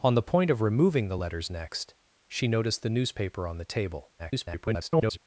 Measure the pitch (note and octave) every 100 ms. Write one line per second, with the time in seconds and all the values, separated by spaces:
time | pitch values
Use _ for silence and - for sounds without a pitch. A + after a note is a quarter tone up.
0 | C3 A#2+ - F3 F3+ A#2+ A2 A2+ F#3 D3
1 | G2+ F#2 F2 E2 E2 E2+ D#2+ - - _
2 | _ _ _ - B2 A2+ A2+ - A2+ A#2
3 | B2+ - F#2+ - F2 E2+ E2 A#2+ G2 D#2+
4 | - _ D#2+ C3+ - E2 - A2 - D#3+
5 | A2 -